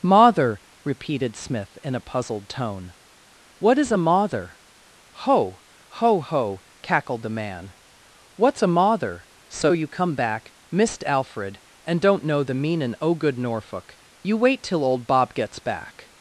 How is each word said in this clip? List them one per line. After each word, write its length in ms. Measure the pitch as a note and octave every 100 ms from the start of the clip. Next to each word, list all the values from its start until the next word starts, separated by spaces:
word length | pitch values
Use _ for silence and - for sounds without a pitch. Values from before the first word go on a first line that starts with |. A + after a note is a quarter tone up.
"Mawther," 560 | F3+ G3 A#3+ F3+ B2+ G#2 - -
repeated 520 | D3 C3+ - C#3+ B2+
Smith 420 | - - A#2+ G2 -
in 100 | D3
a 60 | B2+
puzzled 500 | - B2+ A#2+ G#2+ G2+
tone. 440 | - A#2+ G2 F2+ - _ _ _ - - -
"What 180 | G#3 C4
is 140 | B3+
a 60 | G3+
mawther?" 600 | E3 F3+ G3+ A#2+ F2 - _ _ - - -
"Ho! 500 | - A#3+ B3+ G2 F#2+ - - -
ho! 320 | - A#3 G3
ho!" 420 | C3+ D#3 A2 F#2+ _ -
cackled 420 | - D#3+ - A#2+
the 80 | A2
man. 440 | A2 G#2+ F2+ G2 - _ _ - - - -
"What's 260 | A#3+ -
a 60 | F#3+
mawther? 580 | E3+ G3 A3 A#2+ F2 - - -
So 220 | - -
you 180 | E3+ D3+
come 260 | - F3+
back, 380 | C#3 A#2+ A2 - - _
Mist' 320 | F3 A3 -
Alfred, 540 | - C#3 C3 - G2 G2 - -
and 180 | - E3+
don't 220 | G3 G3
know 200 | D#3 D3
the 120 | C3+
meanin' 400 | C3 D3+ E3+ B2+ G#2+
o' 140 | D#3
good 240 | E3 D3+ B2
Norfolk. 580 | B2 A2+ - F#2 - - - -
You 160 | F#3 A3
wait 240 | B3 C4+
till 220 | - F3
old 240 | C3+ B2+ A#2+
Bob 260 | C3 B2+
gets 260 | - G#2+ -
back. 520 | - F2+ - - - -